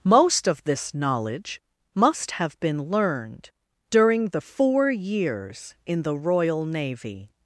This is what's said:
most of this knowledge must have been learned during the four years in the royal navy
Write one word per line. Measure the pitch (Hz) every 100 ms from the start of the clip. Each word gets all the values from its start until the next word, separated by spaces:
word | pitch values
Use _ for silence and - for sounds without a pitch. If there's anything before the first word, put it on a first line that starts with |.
most | 185 240 349 - 196
of | 156
this | 151 139 -
knowledge | 147 143 123 110 131 - - _ _ _
must | 190 247 - - -
have | 165 -
been | 160 151 147
learned | 208 196 135 110 113 - _ _ _ _
during | 220 220 226 214
the | 208
four | - - 269 262 277
years | 240 185 214 165 107 98 - - _
in | - 170
the | 156 147
royal | 160 180 165 160
navy | 160 160 139 123 113 98 101 _